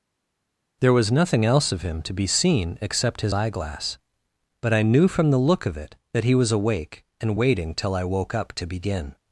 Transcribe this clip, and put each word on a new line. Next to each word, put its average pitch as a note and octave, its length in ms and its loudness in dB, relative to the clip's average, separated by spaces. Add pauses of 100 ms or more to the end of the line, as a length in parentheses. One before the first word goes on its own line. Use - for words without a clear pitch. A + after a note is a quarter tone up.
(800)
There B2+ 140 4
was A2+ 180 4
nothing C#3 320 2
else C3 300 2
of E2+ 80 -6
him D#2+ 220 -6
to F#2+ 100 -10
be G2 120 -2
seen F#2 540 0
except - 400 -4
his G2+ 160 -2
eyeglass, G2 680 -4 (640)
but A2+ 120 0
I A2 100 4
knew B2+ 240 6
from D#3+ 240 2
the C3 80 4
look D3 280 2
of D#2+ 100 -4
it D2+ 180 -12 (180)
that A2+ 120 -2
he B2+ 100 4
was B2 160 2
awake, G#2 540 -2 (160)
and A2 160 -2
waiting G2 400 0
till G2 180 -4
I F#2 120 -2
woke F#2 280 -4
up G#2+ 200 -6
to - 120 -8
begin. F2+ 500 -6 (160)